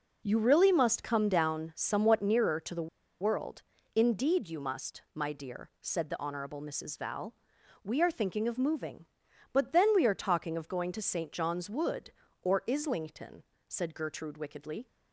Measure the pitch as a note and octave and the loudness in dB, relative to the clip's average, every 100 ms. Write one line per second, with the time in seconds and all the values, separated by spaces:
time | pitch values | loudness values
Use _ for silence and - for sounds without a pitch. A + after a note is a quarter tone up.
0 | _ _ G3+ A3 A3 D#4 G4 F4 A#3+ - | _ _ 0 2 6 6 8 6 4 0
1 | - A3+ G#3+ F3+ D#3+ D#3 D#3+ - - G#3 | 0 2 4 4 2 0 -6 -8 -2 2
2 | G#3+ A3 G3+ A3+ G3+ D#3 - E3+ D#3+ _ | 4 4 4 2 2 0 -4 -6 -6 _
3 | _ _ G3+ F3+ - - _ _ _ A3 | _ _ -2 -2 -4 -14 _ _ _ 2
4 | A#3+ F#3 C4+ F4+ E3 D#3+ C#3 C3 - - | 2 2 2 0 -2 -4 -4 -6 -10 -16
5 | _ D#3 D3 C#3+ C3+ A#2+ - _ - F3+ | _ -6 -6 -4 -10 -10 -14 _ -6 -4
6 | D#3 - C#3+ C#3+ C#3 D3 D3 - D3 - | -4 -6 -6 -6 -6 -8 -8 -8 -10 -8
7 | A2+ B2+ F#3 _ _ _ _ - - C4 | -8 -6 -8 _ _ _ _ -14 -4 0
8 | F4 - G3 G#3+ A3+ A#3+ C4 D#4 D3+ A#2+ | 0 0 -2 0 -2 0 -2 -2 -6 -12
9 | E3 _ _ _ _ C4+ C4+ E4 G#4+ G#4 | -20 _ _ _ _ 0 4 4 6 6
10 | B3 F#3+ - E3+ E3+ E3 D#3+ F3+ F3 F3+ | 4 2 0 0 0 -6 -4 -4 -2 -4
11 | - E3+ D#3+ - E3 F3 F3 A#3 E4 A#2+ | -4 -4 -4 -2 -2 -2 -4 -2 -2 -2
12 | - _ _ _ F#3 F#3+ - D4 D4+ F#3+ | -8 _ _ _ 0 0 0 -2 -2 -4
13 | D#3 - - E3+ _ _ _ - E3+ D#3 | -4 -10 -16 -16 _ _ _ -6 -6 -4
14 | D#3 - D#3 D3+ D3+ D3 D3 D3+ B3+ _ | -6 -6 -10 -8 -10 -10 -10 -10 -10 _
15 | _ | _